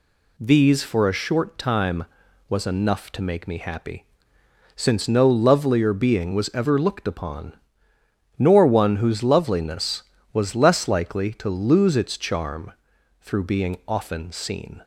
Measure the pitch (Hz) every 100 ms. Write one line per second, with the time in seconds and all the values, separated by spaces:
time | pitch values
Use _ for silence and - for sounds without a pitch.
0 | _ _ _ _ 110 147 139 139 - 113
1 | 101 95 - 160 - - 131 110 95 87
2 | 82 _ _ _ _ 98 98 92 104 98
3 | - - 92 85 - 85 - 82 - 82
4 | _ _ _ _ _ _ _ - - 110
5 | - 117 131 120 120 143 147 120 110 98
6 | 123 107 85 95 104 123 123 143 175 -
7 | 101 - 85 73 82 - _ _ _ _
8 | _ _ _ - 139 202 160 113 104 101
9 | 117 107 120 151 160 90 80 85 - -
10 | _ _ _ 107 101 117 151 175 - 92
11 | 85 98 101 113 107 92 107 175 196 135
12 | 95 - - 85 78 76 90 _ _ _
13 | _ _ - 104 87 98 92 90 - 107
14 | - 82 85 - - 92 - -